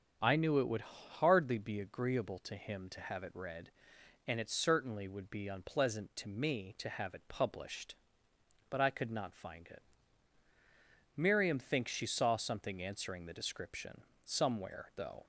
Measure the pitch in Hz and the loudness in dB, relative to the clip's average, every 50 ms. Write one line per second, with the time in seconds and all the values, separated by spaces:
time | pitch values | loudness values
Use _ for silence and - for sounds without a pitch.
0 | _ _ _ _ 110 117 143 160 160 160 147 139 123 113 113 107 - - - - | _ _ _ _ 4 6 6 6 4 4 4 4 4 4 0 -2 -2 -8 -16 -16
1 | - - - - 151 165 185 185 156 123 123 110 101 110 104 101 98 90 - - | -16 -16 -2 4 8 8 8 8 8 4 0 0 0 -2 -2 -2 -4 -6 -4 -2
2 | 123 127 127 123 101 98 95 90 _ - 107 95 - - 104 95 92 92 - - | 0 2 2 0 0 -2 -6 -8 _ -10 -10 -8 -6 -6 -6 -6 -6 -10 -10 -10
3 | 92 - 101 92 95 87 - 92 92 87 82 82 - - _ _ - - - - | -8 -6 -6 -6 -6 -8 -8 -8 -8 -6 -8 -8 -12 -14 _ _ -20 -20 -20 -20
4 | - - - _ _ - 120 117 110 - - - - 170 160 160 135 127 110 104 | -20 -20 -20 _ _ -2 -2 -2 -2 -2 -2 0 4 4 4 4 4 -2 -4 -4
5 | 98 95 95 101 95 - - 104 101 101 98 95 - - - 147 139 123 107 107 | -4 -4 -6 -6 -8 -6 -6 -6 -4 -4 -6 -6 -8 -4 0 2 2 2 2 -2
6 | 98 - _ - - 107 98 110 139 156 143 110 95 92 - - - 113 - - | -6 -8 _ -10 -8 -6 -4 -2 0 0 0 -2 -6 -10 -12 -8 -8 -6 -4 -4
7 | 104 92 - - _ _ - - 131 110 - - 76 - - - - - - _ | -6 -6 -6 -10 _ _ 0 0 0 0 0 -8 -10 -8 -8 -10 -10 -14 -16 _
8 | _ _ _ _ _ _ _ _ _ _ _ _ _ _ - 135 135 135 - - | _ _ _ _ _ _ _ _ _ _ _ _ _ _ 2 4 4 4 4 0
9 | 131 113 113 110 98 90 - - - 87 82 82 85 - - - _ _ _ _ | -2 -2 -2 -4 -4 -6 -10 -12 -12 -12 -12 -12 -14 -16 -18 -18 _ _ _ _
10 | _ _ _ _ _ _ _ _ _ _ _ _ _ _ _ _ _ _ - _ | _ _ _ _ _ _ _ _ _ _ _ _ _ _ _ _ _ _ -20 _
11 | _ _ _ 143 156 190 208 208 196 175 151 127 - - - 131 117 - - - | _ _ _ 2 4 4 6 6 4 4 2 0 2 2 2 2 2 0 -2 -2
12 | 120 - - - 135 117 117 110 - - 110 98 - 107 98 92 90 95 101 - | -2 -2 2 4 6 4 4 4 2 -2 -4 -2 -2 -6 -4 -4 -4 -4 -4 -4
13 | - - 92 87 85 82 80 - - - - - 87 - - - - - - - | -6 -6 -6 -6 -8 -10 -8 -4 -6 -6 -4 -6 -8 -8 -8 -12 -10 -10 -12 -14
14 | - _ _ _ _ - - - 160 135 120 104 92 - - - - - _ - | -18 _ _ _ _ -6 0 2 2 2 2 0 -2 -6 -8 -10 -10 -10 _ -8
15 | 92 60 50 - - | -6 -6 -8 -10 -14